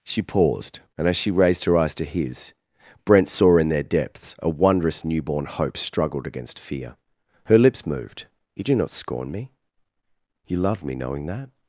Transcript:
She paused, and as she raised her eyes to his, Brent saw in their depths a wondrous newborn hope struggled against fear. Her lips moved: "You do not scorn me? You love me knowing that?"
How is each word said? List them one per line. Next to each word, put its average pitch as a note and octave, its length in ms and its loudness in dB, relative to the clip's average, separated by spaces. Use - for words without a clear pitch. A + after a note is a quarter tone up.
She - 180 -4
paused, D#2 580 0
and E2+ 80 -2
as F2 100 2
she - 140 0
raised F2+ 360 2
her F2 100 4
eyes D#2+ 200 2
to D#2+ 80 -6
his, D2 500 -6
Brent G2 240 6
saw F2+ 300 6
in D#2+ 100 4
their D2+ 140 0
depths - 580 -4
a E2 100 0
wondrous E2 540 2
newborn D2 420 -4
hope C#2+ 300 -4
struggled D2 500 -4
against C2 340 -10
fear. B1+ 360 -10
Her A2 140 6
lips B2+ 280 4
moved: C2 400 -8
"You G2+ 80 -10
do C3+ 120 2
not F#2+ 140 0
scorn B1+ 420 -6
me? A2 180 -10
You F2+ 120 -4
love F#2 260 -2
me C2 100 -6
knowing C2 320 -6
that?" B2+ 240 -10